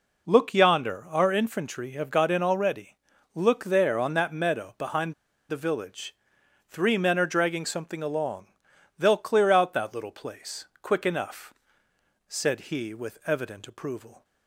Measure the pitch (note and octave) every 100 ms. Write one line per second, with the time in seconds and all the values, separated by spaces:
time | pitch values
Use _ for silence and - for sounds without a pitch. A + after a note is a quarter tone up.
0 | _ _ - A3 A#3 F#3+ F#3 D#3+ A#2 F#2+
1 | E3+ D#3+ F#3+ G3 A3 - C#3+ - B2+ C3+
2 | C#3+ D#3+ D#3+ F3 F3+ F#3+ G3 D3+ G2+ _
3 | _ _ _ E3 G3+ A#3+ - F#3+ F3 A2+
4 | C3 E3 F3 D#3 E3+ C3 F#2+ _ C3+ D#3
5 | E3 D#3 _ _ _ D3 E3 C#3 F#2 -
6 | - _ _ _ _ _ _ - G3+ G#3+
7 | F3+ F3 F3 E3+ E3+ E3 D#3+ F3 D#3+ E3
8 | D3+ D3+ D3 F#2+ F#2+ _ _ _ _ -
9 | F#3 G#3 - G#3+ G3+ F#3 F3+ - A2 A#2
10 | G#2 - B2 - - - - _ - F#3+
11 | F#3 E3 F#2+ - - _ _ _ _ _
12 | _ _ _ - D3+ A#2+ - D3 A2+ A2+
13 | A2+ - - D3 A#2 G2+ G2 - D3 A#2+
14 | A2+ - _ _